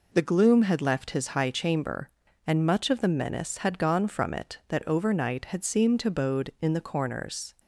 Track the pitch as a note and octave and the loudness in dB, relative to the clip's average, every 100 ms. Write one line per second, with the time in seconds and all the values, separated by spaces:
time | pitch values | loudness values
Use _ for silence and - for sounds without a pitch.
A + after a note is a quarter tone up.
0 | _ F3 D3+ F3 A3 A#3+ G3+ D#3+ C#3 C3 | _ -2 2 4 6 6 4 2 2 0
1 | - C#3+ - C#3 C3 - E3+ D#3+ C#3+ - | -2 -4 -2 -2 -2 -2 0 0 -2 -6
2 | - _ _ _ - D#3 D#3+ F#3+ - B3 | -10 _ _ _ -2 2 2 2 0 0
3 | G3 D3+ B2 - E3 - G3 F#3 D#3+ E3+ | 2 0 -2 -4 -6 -4 -4 0 0 0
4 | G#3 - F2+ D2+ - - _ D#3 - D#3+ | 0 -2 -4 -4 -8 -16 _ -6 0 0
5 | G#3+ F#3+ B2 B2+ - F#3 - G#3+ A3+ A#3+ | 0 0 -2 -4 -6 -6 -2 2 2 2
6 | A#3 D#3+ C3+ C3+ C3 _ D#3+ D#3+ - D3 | 0 0 0 0 -4 _ -2 -2 -2 -4
7 | C3 A#2 - - - _ | -4 -4 -8 -10 -12 _